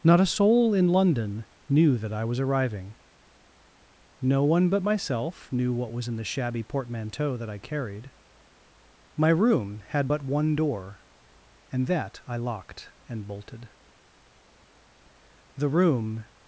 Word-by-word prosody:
Not 170 +2 +8
a - - +6
soul 220 +4 +5
in 185 -2 +4
London 125 - +2 0.2
knew 145 -1 +6
that 110 0 -6
I 110 +1 -3
was 120 +2 -2
arriving. 130 -7 -1 1.2
No 135 +2 +2
one 170 +5 +4
but 200 +3 +2
myself 175 - -2
knew 125 -1 0
what 120 -1 -4
was 120 0 -5
in 120 - -4
the 110 - -6
shabby 120 +1 -3
portmanteau 120 +2 -4
that 115 -2 -8
I 105 - -9
carried. 125 -1 -7 1.1
My 155 +1 +3
room 160 - +2
had 140 -2 -1
but 150 +1 -1
one 150 +3 0
door, 105 -11 -3 0.7
and 130 0 -1
that 175 -1 -3
I 120 - -4
locked 120 -6 -8 0.2
and 110 -4 -9
bolted. 105 +4 -13 1.9
The 145 +1 0
room 120 -10 +1
130 Hz, 140 wpm, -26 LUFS, 115-155 Hz, 1.9 s, Not